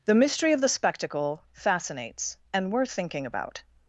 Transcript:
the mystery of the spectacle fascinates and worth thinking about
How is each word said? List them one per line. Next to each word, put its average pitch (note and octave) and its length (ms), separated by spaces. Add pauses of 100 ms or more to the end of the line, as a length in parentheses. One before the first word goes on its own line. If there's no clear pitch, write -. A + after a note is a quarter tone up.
the G#3+ 120
mystery C#4+ 360
of D4 100
the C4 80
spectacle D3+ 720 (100)
fascinates D#3+ 800 (160)
and F#3+ 200
worth B3 200
thinking D#3+ 360
about - 380 (240)